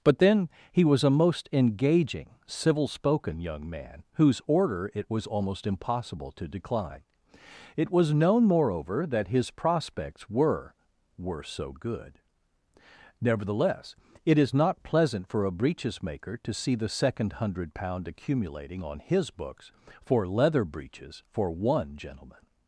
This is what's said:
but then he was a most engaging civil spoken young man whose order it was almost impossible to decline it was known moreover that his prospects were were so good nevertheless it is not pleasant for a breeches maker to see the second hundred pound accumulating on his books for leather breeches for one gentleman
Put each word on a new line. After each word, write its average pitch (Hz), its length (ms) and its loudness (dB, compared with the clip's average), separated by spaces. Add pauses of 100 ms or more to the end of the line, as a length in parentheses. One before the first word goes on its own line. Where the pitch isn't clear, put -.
but 143 160 6
then 196 300 6 (220)
he 180 120 4
was 147 200 6
a 139 80 6
most 160 400 2
engaging 131 800 2 (140)
civil 151 420 0
spoken 139 520 -2
young 80 300 -8
man 76 340 -12 (100)
whose 147 340 4
order 135 460 0
it 104 160 -6
was 110 180 -4
almost 98 400 -4
impossible 98 680 -6
to 90 140 -10
decline 85 560 -6 (720)
it 160 140 -2
was 175 220 4
known 190 320 6
moreover 131 600 2
that 110 220 0
his 117 240 2
prospects - 760 -4
were 107 440 2 (440)
were 87 260 -6
so - 280 -8
good 98 500 -10 (1000)
nevertheless 113 760 0 (280)
it 156 140 4
is 139 160 4
not 156 300 0
pleasant 117 440 0
for 104 160 0
a 98 80 0
breeches 117 500 -4
maker 90 360 -8
to - 160 -8
see 127 220 -2
the 110 120 -4
second 120 460 -2
hundred 90 400 -6
pound 92 340 -8
accumulating 85 720 -6
on 73 180 -8
his 175 300 -2
books - 420 -14 (280)
for 113 260 2
leather 123 380 2
breeches 73 680 -12
for 98 180 -2
one 87 460 -2
gentleman 65 520 -16 (180)